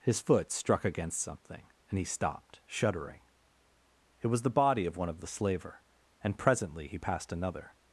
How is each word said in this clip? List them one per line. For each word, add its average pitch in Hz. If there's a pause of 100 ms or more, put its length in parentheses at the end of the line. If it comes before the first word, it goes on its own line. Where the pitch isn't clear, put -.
His 120
foot -
struck -
against 82
something, - (220)
and 98
he 85
stopped, -
shuddering. 87 (1000)
It 120
was 117
the 131
body 131
of 85
one 90
of 85
the 85
slaver 95 (380)
and 101
presently 82
he -
passed -
another. 85 (180)